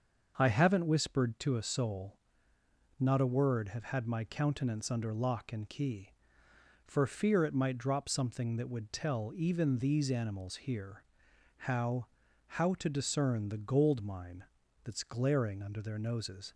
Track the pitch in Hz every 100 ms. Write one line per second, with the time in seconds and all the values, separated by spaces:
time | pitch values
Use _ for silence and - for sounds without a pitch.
0 | _ _ _ - 131 104 180 190 165 156
1 | - - 120 113 147 120 - - 117 98
2 | 98 - _ _ _ _ _ _ _ _
3 | 131 135 131 127 139 120 101 117 - 135
4 | 113 113 113 - 147 139 127 110 - 120
5 | 110 110 127 117 - 110 104 - 143 104
6 | 95 _ _ _ _ - - _ _ 147
7 | 131 - 208 202 156 139 131 127 127 139
8 | - - 127 - 117 117 123 120 107 -
9 | 160 120 107 190 165 170 156 127 135 151
10 | 135 123 113 98 92 - - 117 98 98
11 | _ _ _ _ _ _ - 123 120 123
12 | - _ _ _ _ - 175 185 165 143
13 | - - 135 117 101 107 104 131 151 131
14 | 104 95 87 87 - _ _ _ - -
15 | - 117 131 147 110 98 101 107 107 107
16 | 113 120 104 98 -